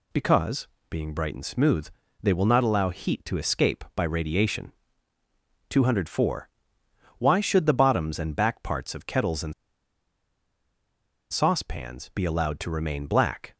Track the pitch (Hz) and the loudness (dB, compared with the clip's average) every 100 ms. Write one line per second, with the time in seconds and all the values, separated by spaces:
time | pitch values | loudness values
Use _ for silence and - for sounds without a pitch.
0 | _ 143 - 135 82 135 - _ _ 82 | _ -2 4 2 2 -6 -10 _ _ -6
1 | 78 76 78 - - - 147 85 76 - | -4 -4 -4 -6 -8 0 2 2 -4 -20
2 | _ _ 104 87 101 123 120 104 95 - | _ _ 0 2 4 4 4 2 0 -2
3 | - - - 85 - - 131 - - - | -4 -4 -4 -4 -4 0 0 0 -8 -4
4 | 85 82 78 87 107 - - _ _ _ | -2 -2 0 0 0 -2 -10 _ _ _
5 | _ _ _ _ _ _ _ 139 127 107 | _ _ _ _ _ _ _ 2 4 2
6 | 82 - 104 58 - _ _ _ _ _ | 0 0 0 -2 -10 _ _ _ _ _
7 | _ _ 123 185 208 190 151 127 135 113 | _ _ 2 2 4 2 4 4 4 4
8 | 78 76 80 76 110 - - 71 - 73 | -2 -4 -4 0 -2 -2 -6 -6 -6 -12
9 | - 135 104 80 80 - _ _ _ _ | -4 -2 0 -2 -6 -8 _ _ _ _
10 | _ _ _ _ _ _ _ _ _ _ | _ _ _ _ _ _ _ _ _ _
11 | _ _ _ - 160 180 - 69 62 64 | _ _ _ 0 0 0 -4 -8 -8 -12
12 | - - 87 80 78 76 - 80 80 71 | -10 -4 -2 0 -2 -2 -4 -2 -2 -4
13 | 71 117 92 - - | 0 0 0 -4 -14